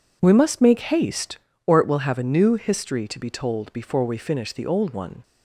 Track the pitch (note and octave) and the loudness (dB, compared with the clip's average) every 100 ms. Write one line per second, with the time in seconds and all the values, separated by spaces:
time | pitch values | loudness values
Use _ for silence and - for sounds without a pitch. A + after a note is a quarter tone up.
0 | _ _ F3+ G#3+ D#4 - A#3+ A#3 - E4 | _ _ 4 6 4 4 4 4 0 -2
1 | G#2+ - - - _ _ - D#3+ - C#3+ | -2 -6 -12 -14 _ _ 2 4 4 -2
2 | C#3 B2+ B2 D3+ G#3 A3+ - G3 - B2+ | -2 -4 0 2 4 2 -2 -4 -4 -6
3 | G#2+ - A#2+ - B2+ A2+ G#2 A#2+ - C#3+ | -6 -10 -10 -6 -6 -6 -8 -12 -4 -2
4 | A#2+ A#2 - C#3+ A2 - C3 F#3 G3+ G#2 | -2 -4 -4 -6 -6 -8 -4 -2 -2 -6
5 | F#2 - _ _ | -10 -14 _ _